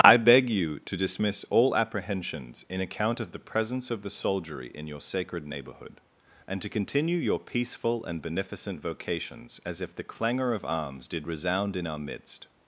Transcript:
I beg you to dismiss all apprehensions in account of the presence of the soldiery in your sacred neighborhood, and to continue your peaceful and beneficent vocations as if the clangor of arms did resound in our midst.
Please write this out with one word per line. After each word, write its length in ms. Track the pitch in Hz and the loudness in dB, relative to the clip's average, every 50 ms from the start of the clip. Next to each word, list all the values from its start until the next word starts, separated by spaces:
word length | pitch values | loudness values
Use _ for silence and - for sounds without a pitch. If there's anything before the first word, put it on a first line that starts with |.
| - | 12
I 140 | 101 117 | 10 10
beg 320 | 120 113 117 120 135 131 123 | 10 10 10 8 8 8 4
you 300 | 113 98 87 78 76 71 | 2 2 2 0 -2 -6
to 180 | - - 98 | -6 -6 -2
dismiss 460 | 87 95 90 - - 107 104 101 - - - | 0 0 0 0 0 -2 0 0 -4 -4 2
all 240 | - 113 123 135 - | 4 4 4 6 4
apprehensions 880 | 101 113 - - 101 90 107 101 95 85 - - - 64 60 - - - | 2 0 0 -2 -6 -4 -2 -4 -4 -4 -6 -8 -8 -10 -10 -14 -16 -10
in 140 | _ 92 92 | _ -4 -4
account 380 | 95 92 - - 107 113 117 - | -4 -4 -2 0 0 0 0 -2
of 140 | 110 85 85 | -4 -6 -8
the 60 | 82 | -14
presence 520 | - - - 110 113 110 127 131 123 - | -14 -2 0 0 0 0 -2 -4 -2 -4
of 100 | 120 101 | -6 -4
the 80 | 101 101 | -2 -4
soldiery 640 | - - - 104 98 98 82 80 76 65 64 60 - | -4 0 0 2 0 0 -2 -4 -8 -8 -8 -10 -8
in 140 | 73 78 | -8 -8
your 120 | 76 73 71 | -8 -6 -6
sacred 460 | - - - 95 90 - 92 85 73 | -6 -4 -2 -2 -2 -2 -6 -6 -6
neighborhood, 560 | 73 76 71 67 65 - - - - - - _ _ _ _ _ - - - - | -6 -8 -8 -8 -10 -14 -14 -16 -16 -16 -18 _ _ _ _ _ -20 -20 -20 -8
and 120 | - 98 98 - | -6 -4 -4 -4
to 60 | 104 | -2
continue 480 | - 107 98 - - 143 156 170 175 | -2 -2 -2 2 0 0 2 2 0
your 220 | 175 139 107 90 85 | 0 2 2 0 0
peaceful 640 | - - - 117 123 120 - - - 117 120 117 - | -2 -2 -2 -2 0 0 -4 -2 -2 -2 -2 -2 -4
and 140 | - 85 80 | -4 -6 -4
beneficent 640 | 73 80 82 92 95 - 104 90 - 104 92 78 | -4 -2 -2 -2 -2 -4 -6 -6 -6 -6 -6 -4
vocations 760 | 73 85 80 - - - 87 82 - - - 117 117 - - - _ | -4 -6 -6 -4 -2 -2 -2 -2 -4 -8 -10 -14 -12 -12 -12 -10 _
as 160 | 90 87 87 | -8 -6 -6
if 140 | 92 85 - | -6 -6 -6
the 100 | - - | -10 -10
clangor 500 | - - - 113 113 123 131 131 123 117 | -10 -6 -2 -2 0 0 0 0 0 -2
of 120 | 98 - | -2 -2
arms 420 | 69 82 80 76 69 69 67 64 | -2 -2 -2 -2 -4 -8 -10 -8
did 200 | - 85 82 73 | -4 -4 -4 -2
resound 500 | 80 82 76 78 87 90 95 104 101 95 | -4 -4 -2 0 0 2 2 0 0 0
in 100 | 92 85 | -2 -2
our 140 | 80 78 76 | -2 -4 -4
midst. 480 | 73 71 65 - - - - - - _ _ _ _ | -4 -6 -8 -8 -10 -14 -16 -16 -16 _ _ _ _